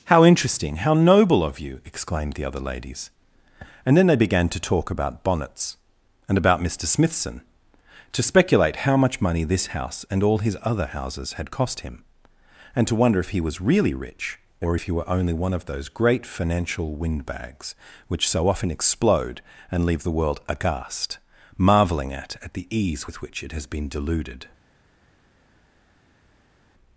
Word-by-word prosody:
'How 165 -2 +9
interesting, 130 - +4
how 155 - +2
noble 175 - +7
of 70 -5 -5
you,' 65 -3 -11
exclaimed 75 -2 -6
the - - -7
other 70 - -7
ladies; 65 -2 -9 0.7
and 130 +2 +6
then 185 +2 +7
they 160 - +7
began 95 -8 +3
to - - -5
talk - - -1
about - - -5
bonnets, 85 -8 -3 0.5
and 100 - +2
about 90 -2 +4
Mister 90 0 -4
Smithson, 160 - +1 0.7
to - - -1
speculate 185 -1 +5
how 135 +1 +2
much 130 -1 +2
money 85 -5 0
this 95 +4 0
house - - -7
and 95 0 -1
all 105 +1 +3
his 105 -3 -2
other 110 -1 -1
houses 65 -3 -8
had - - -10
cost - - -3
him, - - -15 0.7
and 115 - +2
to 115 - +1
wonder 115 -4 +4
if 90 0 -4
he 95 -2 -2
was 80 +2 -5
really 155 - +3
rich, 65 +1 -8 0.2
or 85 0 -1
if 85 - -2
he - - -6
were 85 0 -3
only 90 -1 0
one 90 +3 -2
of 90 - -5
those 70 +1 -8
great 120 +2 +1
financial 85 -2 -4
windbags 80 -2 -7 0.3
which - - 0
so - - +1
often - - 0
explode - - +1 0.3
and 90 -2 -1
leave 85 -4 -1
the 85 -3 -3
world 75 -3 -1
aghast, - - -4 0.4
marvelling 90 -8 +4
at 70 0 -10
at - - -15
the 90 - -9
ease 100 -9 -3
with - - -14
which - - -9
it - - -12
has 80 -1 -7
been 75 -1 -7
deluded. 70 -3 -6
90 Hz, 170 wpm, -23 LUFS, 75-110 Hz, 0.7 s, How